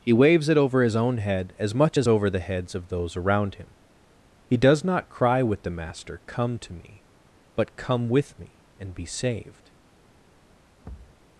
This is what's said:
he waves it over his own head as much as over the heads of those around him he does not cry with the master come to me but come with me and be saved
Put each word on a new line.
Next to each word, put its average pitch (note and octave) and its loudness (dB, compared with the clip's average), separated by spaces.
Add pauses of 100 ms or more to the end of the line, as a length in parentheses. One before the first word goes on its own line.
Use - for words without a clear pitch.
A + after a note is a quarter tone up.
he A#2+ 2
waves D3 6
it D#3+ 4
over C3 4
his A2+ 2
own A#2 0
head F#2+ -4
as G#2 -4
much D3+ 2
as B2 2
over G#2 4
the F#2+ -2
heads F2+ -6
of F2+ -8
those F2 -6
around G2 0
him - -20 (680)
he B2 0
does C#3 4
not F3+ -2
cry B2+ 0
with G#2+ -2
the F2+ -6
master E2 -12
come A#2+ -4
to - -14
me - -20 (480)
but - -2
come A#2+ -2
with C#3 0
me - -20 (160)
and F#2+ -12
be F2 -10
saved - -8 (1700)